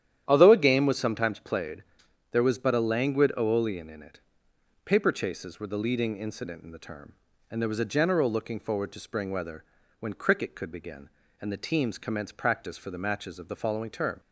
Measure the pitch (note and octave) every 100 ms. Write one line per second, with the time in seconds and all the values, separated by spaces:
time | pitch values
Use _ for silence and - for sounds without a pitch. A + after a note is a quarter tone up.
0 | _ _ - C#3 F#3 A3 C#3 C3 C#3 B2+
1 | B2 G#2+ A2+ G2+ - G#2 D#2 E2 - _
2 | _ _ _ A#2+ B2 B2 C3 A#2+ A2+ A2+
3 | C#3 C#3 C#3 - A2 A#2 A2+ F2+ D#2+ D#2
4 | D2 - _ _ _ _ _ _ - G3+
5 | G#3 - G2+ E2+ F2+ - G#2 G#2 A2+ B2
6 | A#2 G2+ A2 - E2+ E2 E2 E2 - D2+
7 | D2 _ _ _ _ A2+ A2+ G#2+ A2 C#3+
8 | E3+ F3+ C3 A2 - A2+ - G#2 G2+ -
9 | - A2 G2 F#2+ E2 D#2 _ _ _ _
10 | A2+ G2+ - F#3+ A#2 - F2 E2+ F2 C#2+
11 | C#2+ _ _ _ G#2 G2 - D#3+ B2 -
12 | - G#2+ G2+ - B2 A2 - E2 G2 F2+
13 | G2+ G2+ - F2 F2 F2 A2+ G#2+ A2+ -
14 | D3+ F#2 _